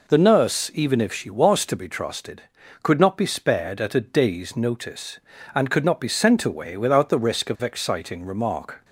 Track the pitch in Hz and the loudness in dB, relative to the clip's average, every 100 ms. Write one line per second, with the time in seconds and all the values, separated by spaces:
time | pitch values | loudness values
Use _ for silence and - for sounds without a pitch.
0 | _ 151 196 208 110 - - - 147 127 | _ 4 6 6 4 -2 -6 -4 0 2
1 | 104 - - 101 175 196 - 98 92 - | 0 -4 -10 2 4 4 -2 -6 -8 -8
2 | 78 - - - _ _ - - - 151 | -8 -8 -14 -18 _ _ -20 -8 0 4
3 | 190 - 196 - - 101 85 98 107 135 | 4 2 -4 -2 0 0 -4 -6 -2 -2
4 | 113 151 120 87 90 - 120 120 - - | 0 2 2 -2 -8 -4 -4 -4 -10 -14
5 | - - _ - - 139 135 156 160 160 | -16 -18 _ -20 -8 -4 -2 0 0 -2
6 | 127 - 220 233 123 76 80 95 120 139 | -4 2 4 4 0 -6 -10 -6 4 4
7 | 147 147 113 - - 113 120 - - 90 | 4 0 0 -2 -6 -6 -6 -6 -4 -4
8 | - 87 90 98 113 78 73 - _ | -6 -12 -8 -4 -2 -4 -8 -18 _